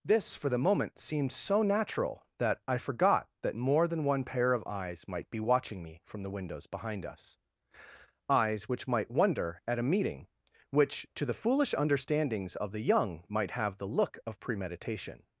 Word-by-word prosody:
This 215 0 +3
for 140 - -2
the 125 - +2
moment 190 +11 +2
seemed 145 -4 -1
so 200 - +2
natural 210 0 0
that - - +1
I - - +1
forgot - - +3
that - - -1
more 140 +8 +4
than 165 -2 -2
one 140 -1 +2
pair 125 0 +2
of 120 -3 0
eyes 90 -4 -6
might 90 -3 -6
be 110 - -5
watching 110 -4 +1
me 80 +1 -15
from 105 -2 -10
the 95 - -6
windows 95 -3 -7
behind 105 -5 -6
us - - -12 0.9
eyes 110 -1 +3
which 125 - -3
might 120 -3 0
wonder 125 - +2
at 120 0 0
a 125 +4 +1
meeting 200 +2 0 0.4
which - - +3
to - - -2
the - - -2
foolish 265 +5 +3
understandings 140 -8 +1
of 105 - -4
the 105 0 -5
young 90 -6 +2
might 105 -2 -1
have 105 -5 -2
the 100 - -6
look 100 - +1
of 110 -3 -8
premeditation. 100 -1 -5
120 Hz, 185 wpm, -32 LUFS, 100-145 Hz, 0.9 s, more